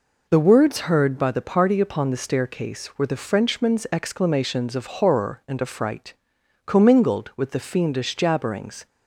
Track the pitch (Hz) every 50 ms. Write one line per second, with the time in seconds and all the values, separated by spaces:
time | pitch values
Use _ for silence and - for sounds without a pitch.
0 | _ _ _ _ _ _ 170 160 151 185 220 262 302 302 - - - - 175 151
1 | 143 139 131 131 135 131 117 131 - - - 180 180 190 202 196 196 196 - 160
2 | 139 135 127 123 - - 147 131 127 123 - - 120 113 - - - - _ -
3 | 139 135 143 - - - - 202 226 233 - - 240 226 226 214 - - - 165
4 | - - - - 190 170 151 135 127 - - 127 123 120 120 131 - - - -
5 | 208 190 151 113 101 107 117 _ _ - 139 120 127 - - - 117 107 113 -
6 | _ - _ _ _ _ _ _ _ _ _ _ _ - - 196 202 240 254 262
7 | 214 135 104 98 107 - _ - 135 131 - 139 - - - 185 175 156 135 131
8 | 123 - - - 180 170 160 147 - 113 107 101 98 107 - - - _ _ _
9 | _